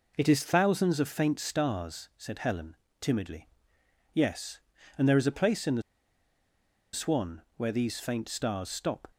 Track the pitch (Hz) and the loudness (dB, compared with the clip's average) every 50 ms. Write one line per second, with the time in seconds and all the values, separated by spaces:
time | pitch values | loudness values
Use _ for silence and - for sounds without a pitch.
0 | _ _ _ - 143 - 147 139 - - - 175 196 202 196 - 196 180 160 143 | _ _ _ 2 4 4 4 4 4 2 4 4 6 4 4 4 2 2 2 2
1 | 147 - - - 156 151 147 - - - - 156 151 139 110 90 85 82 80 - | 0 -2 0 0 0 0 0 -2 -6 -4 -2 -2 0 0 -2 -4 -6 -8 -10 -14
2 | - _ _ _ - - 107 - - 131 101 85 78 80 - _ _ _ _ _ | -16 _ _ _ -12 -10 -10 -4 -4 -4 -4 -4 -8 -12 -16 _ _ _ _ _
3 | - 151 127 107 95 - 80 80 - _ _ _ _ _ _ _ _ _ _ _ | -2 0 0 0 -2 -6 -10 -14 -14 _ _ _ _ _ _ _ _ _ _ _
4 | _ _ _ 165 147 104 - - - - - - _ _ _ _ - - - - | _ _ _ 0 0 2 0 -6 -12 -12 -14 -16 _ _ _ _ -20 -18 -2 2
5 | 135 139 139 139 123 139 139 - 190 214 220 - - 156 127 117 - _ _ _ | 4 6 6 6 4 2 0 2 2 2 2 0 -2 -2 -2 -2 -4 _ _ _
6 | _ _ _ _ _ _ _ _ _ _ _ _ _ _ _ _ _ _ - - | _ _ _ _ _ _ _ _ _ _ _ _ _ _ _ _ _ _ -10 -6
7 | - 165 160 131 95 85 82 82 _ _ _ - 120 113 104 120 120 113 - - | -2 0 0 0 0 -4 -8 -12 _ _ _ -4 -4 0 0 0 0 0 -2 -6
8 | - - 120 117 107 - - - - 117 104 95 92 - - - - 170 120 - | -6 -4 -4 -4 -4 -6 -6 -4 -2 -2 -2 -4 -6 -8 -10 -6 -4 -4 -6 -6
9 | - - _ | -12 -20 _